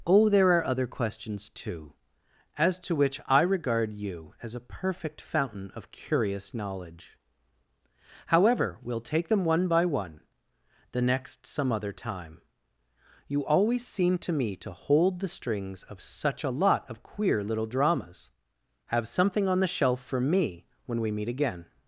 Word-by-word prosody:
Oh 205 +5 +7
there 200 -2 +6
are 175 -2 +5
other 130 -1 0
questions 110 -3 -5
too 80 -8 -9 0.6
as 170 +4 +3
to 180 -1 -2
which 140 -1 +1
I 135 +1 +7
regard 125 - +1
you 95 -6 -8
as 115 0 -6
a 125 0 -10
perfect 175 -5 -5
fountain 110 -10 -3
of - - -12
curious 100 -2 -2
knowledge! 95 -6 -8 1.1
However, 165 - +4
we'll 120 -1 -3
take 155 +8 -2
them 205 -5 +2
one 165 +3 +3
by 170 0 +4
one 95 - -3 0.7
the 125 - -2
next 130 +1 -1
some 130 -1 -1
other 105 -2 -2
time. 90 -9 -9 0.9
You 145 0 -1
always 220 - +3
seem 180 -6 +2
to 175 - -3
me 120 -10 -1
to 100 - -10
hold 160 - +2
the 195 0 -3
strings 100 - -5
of 100 -3 -15
such 150 +8 -1
a 140 - 0
lot 155 +4 +2
of 120 -1 -11
queer 195 - 0
little 110 +1 -2
dramas. 130 - 0 0.6
Have 120 -1 0
something 195 - +2
on 185 0 +2
the 190 - +3
shelf 130 -8 +1
for 125 0 -2
me 135 - +1 0.2
when 115 -1 -3
we 110 -1 -1
meet 105 +2 -3
again. 120 - -2
130 Hz, 160 wpm, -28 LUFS, 105-170 Hz, 1.1 s, Oh